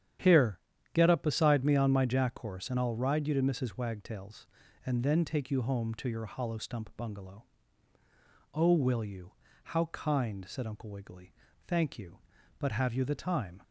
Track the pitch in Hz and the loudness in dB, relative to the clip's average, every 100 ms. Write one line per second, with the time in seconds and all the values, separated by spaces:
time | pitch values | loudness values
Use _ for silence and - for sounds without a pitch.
0 | _ _ 180 165 117 - _ _ _ - | _ _ 8 8 6 -2 _ _ _ 4
1 | 170 165 156 - 156 147 139 143 139 131 | 4 4 2 2 4 4 4 4 4 4
2 | 131 131 127 - 113 95 - 123 123 113 | 2 2 0 -4 -10 -8 -4 -2 -2 -2
3 | 127 156 151 139 135 131 123 - 120 110 | -2 0 0 0 0 0 -4 -4 -6 -6
4 | - 104 98 - - _ - _ - 120 | -8 -10 -10 -16 -20 _ -20 _ -4 0
5 | 131 160 165 151 135 135 120 127 113 110 | 2 2 2 -2 0 -2 0 -2 -2 -4
6 | 127 113 110 - 120 113 - 117 107 - | -6 -6 -8 -6 -6 -6 -6 -6 -8 -8
7 | 117 101 95 101 _ _ _ _ _ _ | -8 -8 -12 -16 _ _ _ _ _ _
8 | _ _ _ _ _ 151 170 175 127 120 | _ _ _ _ _ 0 4 4 2 0
9 | 107 95 90 _ _ _ - 165 165 - | -2 -8 -12 _ _ _ -4 -2 -2 -4
10 | 156 147 120 98 92 - 113 104 107 101 | 0 0 0 -4 -8 -6 -6 -6 -10 -12
11 | 98 92 92 _ _ _ - 170 160 - | -12 -16 -18 _ _ _ -4 0 0 -4
12 | 90 - _ _ _ _ 135 107 127 120 | -12 -16 _ _ _ _ -4 0 0 0
13 | 131 147 - 170 92 92 - | -2 -2 -2 -2 -4 -12 -20